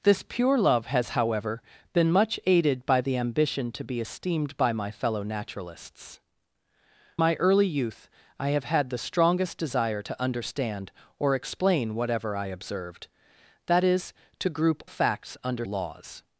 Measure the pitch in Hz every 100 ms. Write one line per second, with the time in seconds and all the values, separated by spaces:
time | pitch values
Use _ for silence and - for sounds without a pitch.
0 | 202 202 - - 254 269 170 120 - 131
1 | 120 135 117 110 107 113 _ - _ 175
2 | 165 180 220 - - 180 151 131 - 131
3 | 135 127 120 117 151 - 123 - 117 120
4 | 113 - 180 165 143 - 123 113 104 -
5 | 120 107 104 107 104 104 87 82 - -
6 | - - _ _ _ _ _ _ _ _
7 | _ - 160 170 185 196 202 147 117 -
8 | - _ _ - 139 143 - 156 131 127
9 | - - 165 180 185 - 147 127 117 107
10 | - - 127 123 - - 120 101 98 _
11 | - _ 143 131 - - 190 165 110 110
12 | 120 117 107 101 98 92 - 101 87 82
13 | - _ _ _ _ _ - 175 180 180
14 | - _ _ _ 185 151 160 156 - -
15 | 135 104 - - 127 120 113 101 85 80
16 | - - _